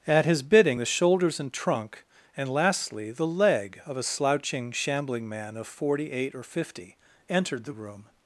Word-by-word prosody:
At 155 0 +5
his 165 -2 +3
bidding 140 - +6
the 120 - -3
shoulders 175 +3 +3
and 140 -4 -7
trunk, 110 -1 -4 0.3
and 135 -1 -4
lastly 145 - 0
the 160 +8 -2
leg 165 - +2
of 140 -2 -8
a 130 - -4
slouching 140 -2 -1
shambling 130 -3 -3
man 110 0 -10
of 110 - -9
forty 145 0 -3
eight 130 +1 -4
or 125 - -11
fifty 120 - -8 0.3
entered 175 - -1
the 145 - -9
room. 105 -2 -15
140 Hz, 175 wpm, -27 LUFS, 115-160 Hz, 0.3 s, bidding